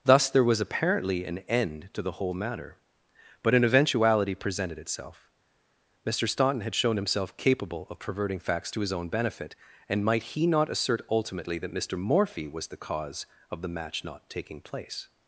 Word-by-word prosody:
Thus 135 Hz, +1 st, +8 dB
there 135 Hz, -1 st, +6 dB
was 115 Hz, -2 st, +4 dB
apparently 95 Hz, -2 st, 0 dB
an 90 Hz, +1 st, -5 dB
end 95 Hz, -8 st, -1 dB
to -, -, -4 dB
the 95 Hz, -2 st, -4 dB
whole 90 Hz, 0 st, -3 dB
matter. 110 Hz, +6 st, -6 dB, 0.7 s
But 115 Hz, -, +4 dB
an 125 Hz, -1 st, +8 dB
eventuality 115 Hz, -6 st, +5 dB
presented 95 Hz, -3 st, -4 dB
itself: -, -, -7 dB, 0.8 s
Mister 115 Hz, -, +1 dB
Staunton 130 Hz, +1 st, +2 dB
had -, -, -5 dB
shown 115 Hz, -3 st, +3 dB
himself 100 Hz, -1 st, -1 dB
capable 130 Hz, -9 st, 0 dB
of -, -, -10 dB
perverting 100 Hz, -1 st, -3 dB
facts 85 Hz, 0 st, -2 dB
to 110 Hz, -, -4 dB
his 100 Hz, -2 st, -1 dB
own 85 Hz, -2 st, -4 dB
benefit, -, -, -3 dB, 0.4 s
and 100 Hz, +1 st, +1 dB
might 115 Hz, 0 st, +3 dB
he 155 Hz, +8 st, -1 dB
not 155 Hz, -2 st, +4 dB
assert 120 Hz, -3 st, +1 dB
ultimately 90 Hz, -6 st, -1 dB
that -, -, -8 dB
Mister 95 Hz, -, -3 dB
Morphy 105 Hz, -, +1 dB
was 80 Hz, +2 st, -7 dB
the -, -, -13 dB
cause 75 Hz, -3 st, -5 dB, 0.2 s
of -, -, -7 dB
the 90 Hz, -, -5 dB
match 80 Hz, -2 st, -5 dB
not -, -, -12 dB
taking -, -, -9 dB
place? -, -, -9 dB
100 Hz, 180 wpm, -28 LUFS, 90-120 Hz, 0.8 s, Thus